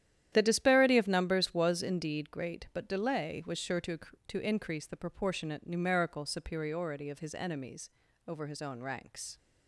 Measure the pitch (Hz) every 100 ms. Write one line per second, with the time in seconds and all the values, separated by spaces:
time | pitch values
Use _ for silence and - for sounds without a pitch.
0 | _ _ _ 220 214 220 269 262 262 247
1 | 202 185 180 185 180 170 170 170 156 180
2 | 160 151 147 151 170 - - 175 - 196
3 | 233 262 156 - 170 170 - 175 175 165
4 | - - - 190 214 214 - 156 - -
5 | 175 - 196 180 156 151 - 175 180 180
6 | 170 151 147 - - 160 151 160 170 143
7 | 143 143 156 - 180 147 127 - - _
8 | _ _ - 156 151 147 147 120 131 127
9 | - - - - _ _